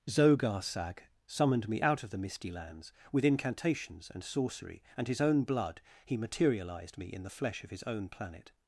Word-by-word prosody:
Zogar 135 -10 +6
Sag - - -5 0.2
summoned 125 -7 +3
me 110 0 -1
out 150 -1 +4
of 115 - -10
the 95 - -8
Misty 95 -1 -6
Lands. 80 -2 -12 0.2
With 140 -1 +2
incantations 140 +2 +1
and 90 - -11
sorcery 130 +2 -4 0.2
and 120 - -2
his 130 +2 -1
own 145 -1 +5
blood 125 -3 -2 0.3
he 130 - -2
materialized 105 - 0
me 95 - -9
in 95 +1 -10
the 95 - -10
flesh 95 - -5
of - - -19
his 95 - -10
own 110 -5 -5
planet. 90 -3 -12
115 Hz, 185 wpm, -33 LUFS, 95-140 Hz, 0.3 s, Zogar